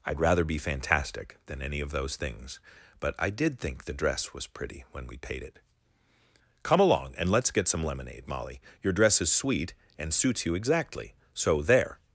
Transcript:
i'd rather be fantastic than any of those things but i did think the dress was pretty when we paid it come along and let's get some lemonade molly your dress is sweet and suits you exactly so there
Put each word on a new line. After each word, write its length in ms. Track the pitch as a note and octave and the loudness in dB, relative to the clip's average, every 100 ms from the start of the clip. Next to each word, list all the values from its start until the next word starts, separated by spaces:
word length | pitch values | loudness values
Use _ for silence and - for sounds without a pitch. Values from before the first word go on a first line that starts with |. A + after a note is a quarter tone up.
i'd 140 | - C#2+ | -4 2
rather 240 | E2 F2 | 4 4
be 140 | E2 D#2 | 2 -2
fantastic 800 | - C#2 - D2+ C#2+ - - - - | -2 -6 0 0 0 -8 -14 -18 -10
than 160 | C#2 | -8
any 180 | C#2 C#2+ | -4 -4
of 100 | C#2+ | -4
those 260 | C#2+ C2+ - | -4 -4 -4
things 440 | C#2+ G#1+ B1+ - - - - - | -8 -8 -14 -16 -18 -20 -20 -4
but 140 | C#2+ - | -4 -2
i 120 | F2+ | -4
did 280 | G#2 D#3 C3+ | 0 -2 0
think 260 | - B1+ | -6 -6
the 80 | - | -8
dress 400 | C#2+ D2+ C2+ - | 0 0 0 -6
was 140 | C#2 - | -10 -12
pretty 380 | - A#1 - - | -10 -10 -10 -14
when 140 | C2+ B1 | -14 -12
we 100 | A#1+ | -12
paid 280 | - C2 | -10 -8
it 180 | C#2 - _ _ _ _ _ _ _ _ _ _ | -10 -18 _ _ _ _ _ _ _ _ _ _
come 180 | - F3 | 2 6
along 340 | F#3+ A#2+ C2+ - | 8 6 0 -4
and 140 | F2+ | 2
let's 200 | A2 - | 2 2
get 180 | - F2+ | 0 0
some 160 | E2+ | -2
lemonade 420 | D#2 C2+ B1+ B1 - | -2 -4 -10 -14 -8
molly 340 | C2 C2 B1 - - | -8 -8 -12 -20 -4
your 100 | G2 | -2
dress 300 | F#2 A2 - | 4 6 6
is 100 | F2+ | 2
sweet 420 | - C3+ F#2+ - - _ - | 0 0 -2 -4 -10 _ -10
and 160 | D#2 | -4
suits 320 | - C3+ A#2+ - | 0 2 0 -2
you 80 | |
exactly 600 | F2 A#2 E3 C#3+ B1 A1 _ _ | -2 2 0 0 -10 -12 _ _
so 280 | - - D2+ | -2 2 2
there 360 | D2+ B2+ - - _ | 6 4 4 -8 _